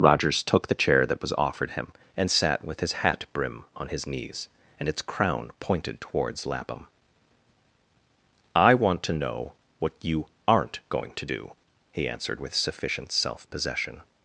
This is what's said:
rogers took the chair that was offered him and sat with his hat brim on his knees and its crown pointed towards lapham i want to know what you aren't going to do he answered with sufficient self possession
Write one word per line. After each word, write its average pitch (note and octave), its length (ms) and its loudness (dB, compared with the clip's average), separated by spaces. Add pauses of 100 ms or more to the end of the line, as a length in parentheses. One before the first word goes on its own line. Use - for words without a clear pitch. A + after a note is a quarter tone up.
rogers D2+ 400 6
took - 280 2
the - 80 2
chair C2+ 300 4
that - 160 -4
was - 160 -4
offered C2+ 340 -2
him - 200 -8 (240)
and F#2 160 0
sat - 320 2
with E2 160 -6
his E2+ 140 -2
hat - 400 0
brim B1+ 320 -4 (100)
on - 140 -8
his - 180 -6
knees A#2 400 -8 (320)
and - 80 -2
its D2+ 140 -4
crown B1+ 580 -2
pointed D2+ 400 -2
towards B1+ 480 -4
lapham B1 400 -6 (1700)
i G#2+ 220 8
want F#2+ 280 2
to - 80 -2
know C2 420 -4 (260)
what D#3+ 200 0
you D#2 280 -2 (180)
aren't G2+ 420 4
going - 280 -4
to - 100 -8
do G#1 300 -8 (380)
he D2 160 -2
answered - 320 -6
with C#2 140 -8
sufficient - 560 -4
self - 400 -4
possession - 520 -4 (220)